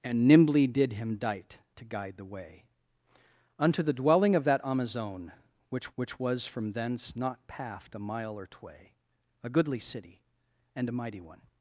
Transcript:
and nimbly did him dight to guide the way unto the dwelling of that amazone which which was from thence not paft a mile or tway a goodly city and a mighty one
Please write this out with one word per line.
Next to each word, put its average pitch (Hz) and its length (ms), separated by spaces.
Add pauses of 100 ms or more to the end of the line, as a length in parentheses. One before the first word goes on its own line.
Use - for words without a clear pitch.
and 120 240
nimbly 151 400
did 127 260
him 110 240
dight 104 420 (160)
to 120 100
guide 101 320
the 98 80
way 90 400 (920)
unto 160 240
the 151 100
dwelling 165 420
of 151 100
that 139 180
amazone 110 680 (380)
which - 260
which - 240
was 123 260
from 107 280
thence 117 420
not 123 320
paft 113 480
a 104 60
mile 110 360
or 95 100
tway - 460 (500)
a 120 60
goodly 143 300
city - 440 (520)
and 123 140
a 117 40
mighty 117 280
one 80 220 (180)